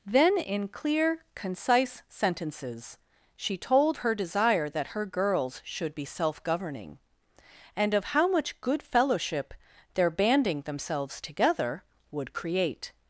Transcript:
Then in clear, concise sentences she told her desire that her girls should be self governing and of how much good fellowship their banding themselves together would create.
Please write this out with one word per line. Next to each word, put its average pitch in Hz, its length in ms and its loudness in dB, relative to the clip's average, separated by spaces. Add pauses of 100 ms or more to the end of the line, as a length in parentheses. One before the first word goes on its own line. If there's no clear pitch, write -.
Then 294 320 4
in 202 300 -2
clear, 311 580 0 (100)
concise 247 720 0
sentences 147 880 -4 (380)
she - 220 -6
told 285 400 4
her 226 160 0
desire 202 560 0
that 147 180 -4
her 214 180 -4
girls 180 580 -2
should 156 300 -6
be 147 100 -6
self 156 380 -2
governing 151 560 -4 (760)
and 208 180 2
of 202 120 2
how 311 200 4
much 370 340 0
good 285 220 0
fellowship 233 720 0 (400)
their 175 160 4
banding 202 520 2
themselves 143 580 -6
together 165 640 0 (260)
would 143 220 -6
create. 175 600 -2 (180)